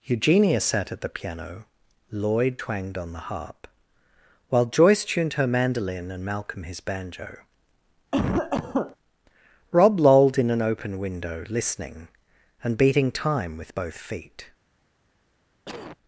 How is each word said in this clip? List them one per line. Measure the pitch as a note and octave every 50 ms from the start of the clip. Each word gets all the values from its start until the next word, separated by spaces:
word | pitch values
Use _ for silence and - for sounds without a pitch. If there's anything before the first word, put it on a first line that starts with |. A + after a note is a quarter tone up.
| _
Eugenia | - B2 A2+ - D3+ E3+ G3+ G#3+ F#3+ C#3 A2
sat | - - - G#2 F#2 -
at | - -
the | - F2+
piano, | _ - - F#2+ E2 E2 D#2+ E2 F2 G#2 A2+ _ _ _ _ _ _ _ _ _
Lloyd | G#2+ G#2 G2+ G#2 G#2+ A#2 B2+ C3 B2+
twanged | - - - A2 G2 F#2+ F#2+ F#2+ F#2
on | F2 E2+ E2
the | E2 -
harp, | - G#2 E2+ D2+ D#2 - _ - - _ _ _ _ _ _ _ _ _ _ _ _ _ _ _ _
while | C3+ A#2+ B2
Joyce | A#2 - - E3 F#3+ G#3 G3+ -
tuned | - - E3+ E3 D3+ -
her | - C#3
mandolin | B2 B2 B2 B2+ B2+ B2 A#2+ G2+ F#2 F#2 F2+ F2 F2+
and | F#2+ F#2 F#2
Malcolm | G2 G2+ G#2 G#2 - - G2 E2+
his | F2 F2+ -
banjo. | _ - G2 F#2+ F#2 F2+ F2 - - - - - _ _ _ _ _ _ _ _ _ _ _ _ _ _ - C4 - - - D#4+ - - C#4 - - - - - - - - _ _ _ _ _ _ _ _ _ _ _ _ _ _ _
Rob | - E3+ F#3 A3 G#3+ F3+
lolled | D3+ C#3 C3+ C3+ C#3 C3+ C3 -
in | B2 A#2
an | A#2 A#2
open | A2+ A2+ A2+ - - G#2 G2 F#2
window, | G2 F#2+ F2+ F2 F2 E2+ E2 E2 E2 F#2
listening, | A2 A#2+ - - - - E2+ C#2 - D#2+ E2 - _ _ _ _ _ _ _ _ _ _ -
and | A#2+ A#2 G#2+
beating | C3+ C3+ C3+ D3 C3+ B2+
time | - - - D#3 D3+ C3 F#2 E2 D#2 D#2+
with | E2+ - -
both | G2 F2+ E2 -
feet. | - - - A2 F2 - - _ - - - _ _ _ _ _ _ _ _ _ _ _ _ _ _ _ _ _ _ _ _ _ _ _ - - A#4 G4 - - _ _